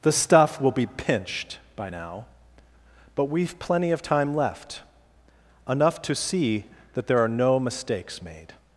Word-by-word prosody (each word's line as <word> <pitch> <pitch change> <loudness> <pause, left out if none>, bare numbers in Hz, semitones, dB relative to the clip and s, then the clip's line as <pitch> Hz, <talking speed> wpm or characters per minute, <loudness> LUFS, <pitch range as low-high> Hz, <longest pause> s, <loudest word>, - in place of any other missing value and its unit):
The 155 - +4
stuff 155 0 +6
will 135 -1 +3
be 125 -2 -1
pinched - - -4 0.2
by 95 - -9
now, 85 -1 -12 0.9
but 140 - +1
we've 170 +4 -3
plenty 175 -1 0
of 165 - 0
time 145 -1 0
left 145 -2 -4 0.9
enough 150 +5 +2
to 150 - -1
see 115 - -1 0.3
that 125 - -5
there 125 - +3
are 115 -1 +4
no 125 +3 +3
mistakes 130 -8 -5
made." 80 -2 -17
135 Hz, 150 wpm, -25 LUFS, 115-155 Hz, 0.9 s, stuff